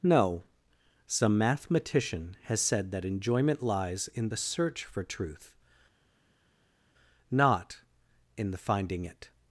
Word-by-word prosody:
"No. 95 - +5 0.6
Some 105 -2 +3
mathematician 115 - +1
has 110 -1 -1
said 95 -2 +2
that 95 -2 -5
enjoyment 120 +10 +1
lies 95 -5 -1
in 115 -2 -2
the 110 0 -5
search 165 +9 -1
for 100 - -7
truth, 90 -3 -9 1.8
not 130 -8 +3 0.6
in 100 -2 -3
the 95 - -6
finding 95 -3 -2
it." 85 - -13
105 Hz, 115 wpm, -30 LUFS, 95-125 Hz, 1.8 s, No